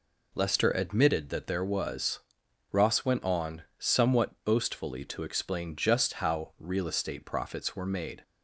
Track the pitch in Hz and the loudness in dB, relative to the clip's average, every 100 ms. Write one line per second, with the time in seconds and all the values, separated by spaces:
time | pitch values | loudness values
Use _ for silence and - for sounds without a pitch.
0 | _ _ _ - 98 - 113 87 92 104 | _ _ _ -2 0 2 2 2 0 4
1 | 143 87 71 80 - 87 98 98 87 65 | 4 4 -2 -6 -2 -2 0 -2 -2 -4
2 | - - _ _ _ _ _ 98 107 - | -6 -6 _ _ _ _ _ 4 4 4
3 | 131 127 95 90 80 82 - _ - - | 0 0 0 0 -2 -6 -14 _ 0 4
4 | 120 123 101 - - 117 - - 76 64 | 4 4 2 -2 2 2 2 -6 -6 -6
5 | 71 - 80 - - 90 85 78 107 120 | -8 -6 -4 -4 -4 -4 -4 -2 2 2
6 | - - 85 80 78 _ 90 95 85 - | 2 0 0 0 -4 _ -2 0 0 -2
7 | - 69 - 67 - 80 - - 92 92 | -4 -8 -4 -4 -4 -6 -6 -4 -2 -2
8 | 80 - - _ | -4 -8 -18 _